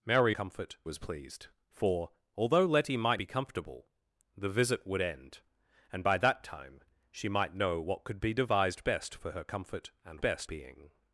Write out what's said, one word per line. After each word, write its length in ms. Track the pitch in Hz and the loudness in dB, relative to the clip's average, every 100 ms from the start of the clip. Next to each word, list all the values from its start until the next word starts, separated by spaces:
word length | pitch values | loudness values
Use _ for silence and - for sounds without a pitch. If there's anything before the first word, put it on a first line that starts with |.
Mary 300 | 113 123 120 | 4 6 6
comfort 480 | 104 98 - 90 - | 4 -2 -6 -10 -10
was 140 | 80 78 | -10 -10
pleased; 500 | - 78 65 - - _ _ | -8 -8 -10 -16 -18 _ _
for, 420 | - 101 87 85 _ _ - | 0 2 2 -4 _ _ -2
although 300 | 117 165 185 | 4 4 6
Letty 320 | 151 147 123 | 4 2 0
might 240 | 113 110 | 2 2
be 100 | 92 | 0
comfortable, 600 | 131 135 - 73 62 _ _ _ _ _ - | -4 -4 -6 -8 -14 _ _ _ _ _ -6
the 140 | 98 | -2
visit 360 | 104 123 123 95 | 2 2 2 0
would 160 | 95 | 0
end, 380 | 90 69 67 - _ _ _ _ _ | 0 -2 -16 -20 _ _ _ _ _
and 100 | 92 | -2
by 160 | 92 95 | 2 4
that 260 | 123 - | 4 2
time 380 | - 78 67 67 _ _ _ | -8 -14 -16 -20 _ _ _
she 160 | - 104 | -8 -2
might 260 | 101 90 | 0 -2
know 260 | 92 95 85 | 0 0 0
what 240 | 82 95 | -2 -4
could 160 | - 101 | -4 -4
be 140 | 110 | -2
devised 500 | 113 123 101 95 - | 0 2 4 2 0
best 300 | - 95 - | -2 -2 -6
for 180 | - 85 | -10 -8
her 120 | 82 | -8
comfort 480 | 76 101 90 95 - _ | -6 -8 -6 -10 -10 _
and 180 | 90 78 | -20 -4
best 300 | 113 85 | -2 -2
being. 460 | - 78 65 69 73 _ _ | -8 -10 -12 -18 -20 _ _